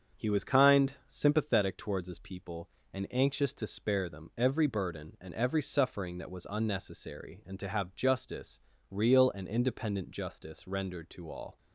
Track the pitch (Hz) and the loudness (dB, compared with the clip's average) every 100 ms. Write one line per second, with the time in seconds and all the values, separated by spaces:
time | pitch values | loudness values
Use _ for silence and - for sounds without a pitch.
0 | _ - 110 101 - 135 139 143 135 - | _ -6 0 0 4 8 8 8 4 0
1 | _ - 147 147 - 113 95 - - 95 | _ 2 4 4 4 4 4 -2 -2 -2
2 | 90 87 - 92 - 82 85 _ _ 98 | -2 -10 -8 -10 -8 -8 -8 _ _ -6
3 | 98 127 139 - 139 - 107 - - 101 | -2 2 0 2 -2 -2 -6 -4 -2 0
4 | 90 76 - - 127 143 147 110 92 80 | -2 -8 -12 0 0 2 0 0 -2 -4
5 | 76 - 92 - 127 156 - - 131 - | -12 -12 -10 -2 0 0 0 0 0 0
6 | 92 90 - 90 - 107 110 98 - 85 | -4 -6 -8 -8 -6 -2 0 -2 -6 -10
7 | 80 73 - 92 - 95 98 104 92 - | -10 -10 -12 -14 -12 -8 -4 -4 -4 0
8 | 127 131 - 78 - - _ _ _ 95 | 2 2 -2 -8 -10 -16 _ _ _ 0
9 | 113 127 131 98 95 117 123 - 110 101 | 4 6 6 2 -4 0 0 0 -4 -2
10 | - - 92 - 80 78 - 95 95 87 | -4 -6 -6 -8 -12 -12 -6 -4 -4 -6
11 | 82 - 82 67 57 - _ | -10 -12 -10 -8 -10 -14 _